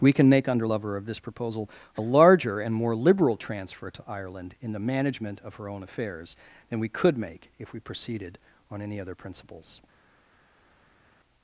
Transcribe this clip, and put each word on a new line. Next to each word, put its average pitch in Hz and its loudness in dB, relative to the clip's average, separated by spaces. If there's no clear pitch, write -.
We 135 8
can 135 6
make, 135 6
under 113 0
lover 104 -2
of 101 -8
this 113 -8
proposal, 110 -8
a 110 -6
larger 127 6
and 113 -2
more 113 0
liberal 143 4
transfer 95 -10
to - -16
Ireland 95 -10
in 113 -8
the 104 -6
management 127 -4
of 107 -16
her 104 -12
own 101 -10
affairs 90 -8
than 117 -4
we 110 -2
could 160 2
make 87 -10
if - -14
we 113 -12
proceeded 101 -10
on 104 -10
any 104 -8
other 90 -10
principles. - -16